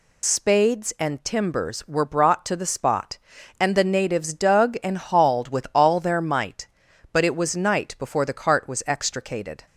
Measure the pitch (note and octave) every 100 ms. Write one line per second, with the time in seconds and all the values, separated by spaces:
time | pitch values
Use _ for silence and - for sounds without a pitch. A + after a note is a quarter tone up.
0 | _ _ - - - G3+ G#3+ A#3+ - -
1 | D#3 C#3+ - A3+ G3 C3 E2 - - D3+
2 | D3 D3 D3+ F3 - F3+ F#3 - C3+ G2+
3 | - - _ - - _ F#3+ G3 F#3 F#3+
4 | F#3+ F3 D#3 D#3 G3 G3+ A#3+ A#3 F#3+ F#3+
5 | - F3+ D3+ B2 B2 C3 - C#3+ D#3 F3
6 | F3 E3+ E3 C3+ G#2 - - _ _ _
7 | - D#3+ E3+ D3+ E3+ F3 G3 F3+ - -
8 | B2+ D3+ C#3 - - D3 - B2+ - C#3+
9 | - C3 - A#2+ F#2+ D#2 _